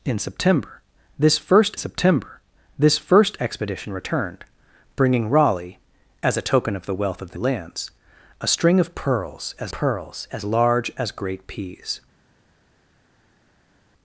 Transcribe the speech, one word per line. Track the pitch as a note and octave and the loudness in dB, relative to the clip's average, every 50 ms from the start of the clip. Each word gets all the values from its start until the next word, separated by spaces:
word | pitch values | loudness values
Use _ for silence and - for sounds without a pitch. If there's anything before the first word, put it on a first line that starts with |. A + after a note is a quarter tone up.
| _ | _
In | D3 A#2+ G2+ | -2 -2 -2
September | - - - - - F3+ F#3 C#3 - - - - _ _ _ _ _ _ _ - | -4 -6 -6 0 2 2 2 2 0 -4 -18 -20 _ _ _ _ _ _ _ 2
this | C#3+ D#3 - | 4 4 4
first | - - - F3+ G#3 G#3+ - - | 2 2 4 4 6 6 4 -2
September | - - G2+ _ - - F#3 F3 A#2 - - - - _ _ _ _ _ _ _ - | -8 -10 -8 _ 0 2 2 2 2 -2 -6 -20 -20 _ _ _ _ _ _ _ 2
this | C#3+ D3+ - | 4 4 4
first | - - - F#3+ G3+ G#3+ - - - | 2 2 4 6 6 6 4 0 -6
expedition | C3 A#2 - - G#2+ G2 F#2+ - - - F#2+ | -6 -6 -4 -6 -6 -6 -6 -8 -8 -8 -8
returned, | F#2 - - E3+ D3 G#2+ F2 F2+ _ - _ _ _ _ _ _ _ _ _ _ | -8 -6 -4 -2 -2 -2 -4 -8 _ -20 _ _ _ _ _ _ _ _ _ _
bringing | - C3+ B2+ B2+ A#2+ A2+ G#2+ | 0 2 2 4 0 0 2
Raleigh, | B2 D#3 D3+ A#2+ G2 F2 F2 F2+ F#2+ _ _ _ _ _ _ _ _ _ - | 2 4 4 4 2 0 -4 -10 -16 _ _ _ _ _ _ _ _ _ -2
as | C3+ - | 0 0
a | A2+ | 0
token | - - - B2+ - A2+ G2+ | -2 2 2 2 2 0 -4
of | F#2+ - | -4 -4
the | - F#2+ | -6 -4
wealth | F#2+ G2+ G2 F#2 - | -2 -2 -2 -2 -6
of | G2 F2+ | -10 -12
the | - | -8
lands, | F2 G#2 C3 C3+ G2+ E2 - _ - - - _ _ _ _ _ _ - _ _ _ | -4 -4 -2 -2 -4 -6 -10 _ -12 -12 -12 _ _ _ _ _ _ -20 _ _ _
'a | - | -2
string | - - - - E3+ F3+ F#3+ | -2 -2 2 4 4 4 4
of | F3 - _ | 2 0 _
pearls | - - C#3 B2+ G#2+ F2+ D2+ D2+ - - - - - | -6 -2 -2 -2 -2 -2 -6 -10 -12 -12 -12 -10 -10
as | - G2+ | -10 -10
pearls | - - D3+ C#3 A2+ F#2+ E2 - - - - _ | -6 -2 -2 -2 -2 -2 -6 -10 -12 -14 -12 _
as | - A2+ G#2+ | -10 -8 -4
large | G#2 A2 A#2 A#2+ A#2+ A#2+ B2 A#2+ - - | -2 0 2 2 2 2 0 -2 -4 -6
as | - B2 G#2 | -6 -8 -8
great | - - G2+ F#2+ F#2+ F#2+ _ | -6 -8 -6 -6 -6 -8 _
peas.' | - - - G2 F2+ F2+ - - - - - _ _ _ _ _ _ _ _ _ _ _ _ _ _ _ _ _ _ _ _ _ _ _ _ _ _ _ _ _ _ _ _ _ _ _ _ _ _ _ _ | -14 -10 -10 -10 -10 -12 -14 -10 -12 -12 -12 _ _ _ _ _ _ _ _ _ _ _ _ _ _ _ _ _ _ _ _ _ _ _ _ _ _ _ _ _ _ _ _ _ _ _ _ _ _ _ _